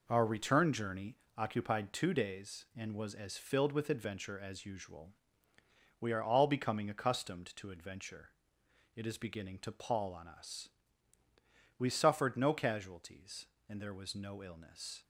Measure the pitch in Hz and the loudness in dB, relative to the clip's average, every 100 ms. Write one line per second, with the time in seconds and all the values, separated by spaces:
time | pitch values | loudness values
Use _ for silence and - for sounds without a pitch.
0 | - 117 110 110 - 139 170 113 101 92 | 4 4 4 2 4 6 6 2 -2 -4
1 | 101 - _ - 110 123 117 110 104 - | -8 -12 _ -4 -2 -2 0 0 0 -2
2 | 165 151 101 95 98 - - - 110 104 | 0 2 0 -4 -10 -14 -14 -8 -6 -4
3 | 107 104 98 - - 135 143 143 143 131 | -6 -6 -8 -10 0 4 4 2 0 -2
4 | 104 98 - 101 98 95 101 95 - 82 | -2 -6 -8 -8 -8 -8 -8 -10 -12 -14
5 | 85 101 _ _ _ - _ _ _ _ | -16 -20 _ _ _ -20 _ _ _ _
6 | 117 113 110 123 143 143 - 107 104 101 | 0 0 6 8 8 6 2 0 -2 0
7 | 127 127 - 90 90 - 101 90 90 95 | 2 2 -4 -10 -10 -12 -12 -10 -8 -8
8 | - 82 - _ _ _ _ _ _ - | -10 -14 -18 _ _ _ _ _ _ -6
9 | 113 110 110 107 95 95 - - - 117 | -6 -4 -6 -4 -6 -8 -8 -10 0 0
10 | 98 87 85 76 - - - _ _ _ | 0 -6 -12 -16 -12 -12 -12 _ _ _
11 | _ _ _ _ _ _ _ _ 127 - | _ _ _ _ _ _ _ _ 0 8
12 | 156 147 131 120 139 151 127 107 95 87 | 6 8 0 4 2 4 0 0 -6 -14
13 | - - - - - _ - 104 104 95 | -16 -20 -14 -14 -16 _ -12 -8 -6 -8
14 | 95 101 101 101 95 85 82 - - - | -8 -6 -6 -8 -10 -12 -16 -14 -12 -12